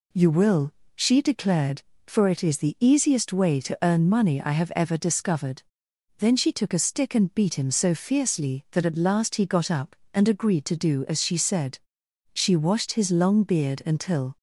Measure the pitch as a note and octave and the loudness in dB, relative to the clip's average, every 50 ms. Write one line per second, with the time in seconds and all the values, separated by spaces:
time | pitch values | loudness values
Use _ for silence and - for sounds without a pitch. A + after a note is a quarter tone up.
0 | _ _ _ F3+ F3 E3+ D3+ E3 G3 A3 G3+ D3+ C#3 D3 _ _ - - _ - | _ _ _ 2 4 4 4 4 4 4 4 2 0 -2 _ _ -20 -20 _ -6
1 | - - B3 C#4 C#4+ D4+ B3+ - - G3 F3+ D#3+ C#3+ C#3 C#3 - _ _ - _ | 0 2 2 2 2 0 -4 -2 0 0 2 2 0 -2 -4 -8 _ _ -20 _
2 | _ - - A#3 G3+ F#3+ F3 - - E3 C#3+ - - D3 - _ A#3+ B3 C#4+ D4 | _ -4 0 2 2 2 2 0 0 -2 -2 0 -2 -4 -2 _ 4 4 4 4
3 | - D4+ C#4 A#3 - - F#3 F#3 F#3+ F3 D3 C3+ B2+ - - - - F3 E3+ E3 | 4 2 0 0 0 -2 -2 0 2 2 0 0 -2 -6 -6 -2 0 2 2 4
4 | E3 F3 G#3+ A#3+ A3+ F3 C#3 C3+ C3+ D3 D3 D#3 F3 E3 - - E3+ D#3 E3+ D#3 | 4 2 2 2 2 2 0 0 -2 -2 -2 -2 -2 -2 -2 -4 -2 -2 -2 -4
5 | - F3 - - - G3+ E3+ C#3+ D3 C3 C3 - _ _ _ _ _ _ _ _ | -2 -2 -4 -2 -2 -4 -4 -2 -4 -6 -8 -10 _ _ _ _ _ _ _ _
6 | _ _ _ _ G#3 A3+ B3+ B3 - E4 - - A3 - - E3 - - - - | _ _ _ _ 0 0 2 2 0 -2 -2 -2 -4 -2 -2 -2 -2 -2 -2 -4
7 | C4+ - - A#3 G3 E3+ _ - G#3 F3 - - C3+ C3+ B2+ - - F3+ E3 - | -4 0 2 0 0 2 _ 0 0 0 0 -2 -2 -2 -2 0 0 0 0 -2
8 | - - C4+ C#4+ C4+ - - - D3 C3+ C3 C#3 _ _ - F3+ E3+ E3+ D#3 E3 | -2 -2 -2 -2 0 -2 -4 -4 -4 -4 -4 -6 _ _ -4 -2 -2 0 -2 0
9 | E3+ F#3 G3+ G#3+ A3+ - - - G3+ F3+ - F3 E3 - E3+ C#3 C3+ _ - _ | 0 0 0 0 -2 -2 -2 -2 -2 0 0 -2 0 0 -2 -4 -4 _ -14 _
10 | - _ - G3 G#3 A3+ G#3+ - A3+ G#3+ F#3+ D3+ - - E3+ D#3 - E3 C#3+ C3+ | -20 _ 0 2 2 2 2 0 0 0 0 0 0 -4 -4 -2 0 0 0 0
11 | C3+ - D#3+ - - - F3+ D#3+ - - G3+ F3 C#3+ C3 - - _ _ _ _ | -2 -4 -4 -4 -2 -4 -2 -2 -2 -2 -2 -2 -4 -4 -8 -12 _ _ _ _
12 | _ _ _ _ _ _ _ - - - F3+ D#3+ D3 E3 G#3 A3+ - - - A3+ | _ _ _ _ _ _ _ -4 0 2 2 2 2 0 0 0 -2 -4 -2 -2
13 | G#3 F#3 F3+ E3+ F3 F#3+ G3+ G#3+ G3+ - F#3+ D#3+ C#3+ C3+ C3+ C3+ - E3 D#3 D3+ | -2 0 2 2 2 4 2 2 2 2 0 0 0 -2 -4 -4 -4 -4 -4 -4
14 | - F#3 F3+ C#3+ C3 C3 C#3+ _ | -2 -2 -2 -2 -2 -6 -8 _